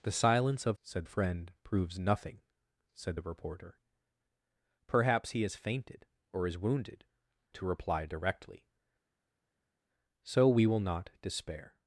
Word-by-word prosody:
"The 105 - -2
silence 125 +5 +4
of 110 -3 +1
said 90 -3 -7
friend 90 -1 -2
proves 95 -3 -1
nothing," 100 +3 -1 0.5
said - - -7
the - - -6
reporter. - - -11 1.1
"Perhaps 120 -1 +4
he 115 -3 0
has 100 - -2
fainted 120 +3 -6 0.3
or 90 -1 -1
is 85 -1 -4
wounded, 115 +5 -2 0.5
to 95 - -9
reply 80 -3 -1
directly, 80 +1 -5 1.6
so 130 +1 +6
we 115 -3 +7
will 110 -1 +3
not 90 -2 -3
despair." - - -7
105 Hz, 125 wpm, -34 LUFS, 90-115 Hz, 1.6 s, we